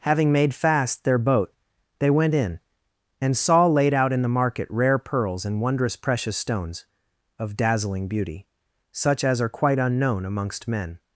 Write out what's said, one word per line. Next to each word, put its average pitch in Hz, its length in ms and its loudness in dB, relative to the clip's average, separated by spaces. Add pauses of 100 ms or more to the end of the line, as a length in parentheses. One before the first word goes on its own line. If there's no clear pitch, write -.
Having 151 300 2
made 143 240 2
fast 151 480 0
their 127 160 2
boat 113 340 2 (460)
they 143 100 2
went 151 240 2
in, 107 260 -2 (640)
and 135 160 0
saw 170 300 4
laid 143 260 4
out 131 180 2
in 127 120 0
the 123 120 0
market 127 360 -2
rare 127 260 2
pearls 101 480 -2
and 104 160 -2
wondrous 127 340 -2
precious 117 400 -4
stones 90 520 -6 (500)
of 104 180 -6
dazzling 104 520 -2
beauty, 95 400 -6 (440)
such - 320 -2
as 131 160 0
are 117 100 -2
quite 139 280 -2
unknown 127 480 -2
amongst 101 420 -6
men. 92 340 -6 (140)